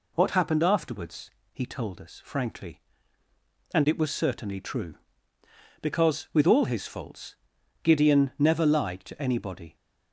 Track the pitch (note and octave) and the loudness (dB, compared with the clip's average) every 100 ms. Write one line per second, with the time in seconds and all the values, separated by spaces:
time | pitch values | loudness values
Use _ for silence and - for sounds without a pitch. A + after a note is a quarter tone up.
0 | _ - F3+ F#3+ E3 D#3 E3+ G3+ - - | _ 0 2 2 2 2 4 2 -2 -8
1 | E2+ - - _ _ - B2+ - A2 F2 | -8 -10 -18 _ _ -8 -8 -4 -6 -8
2 | F2 - - C#3+ A#2+ - F#2 E2 _ _ | -16 -20 -8 -4 -4 -6 -12 -14 _ _
3 | _ _ _ _ _ _ _ E3+ C#3+ D#3+ | _ _ _ _ _ _ _ 0 0 0
4 | D#3 - D3+ A#2 G#2 G2 - B2 F2 - | -2 0 -2 -2 -6 -6 -6 -6 -6 -10
5 | _ _ _ _ _ - - _ D#3+ - | _ _ _ _ _ -20 -20 _ -6 0
6 | E3 C#3+ - D#3 D3+ B3+ E3 A#2 - - | 0 0 -2 2 4 4 2 -2 -4 -10
7 | D2+ - - _ _ _ _ _ - D3+ | -12 -14 -18 _ _ _ _ _ 2 4
8 | D3+ C#3+ C#3 - D3+ D#3 D#3 D3+ G2+ F#2 | 6 4 2 2 2 4 2 2 0 -6
9 | - - C3 A#2+ G2+ F2 E2 _ _ _ | -12 -6 -2 -2 -4 -10 -14 _ _ _
10 | _ | _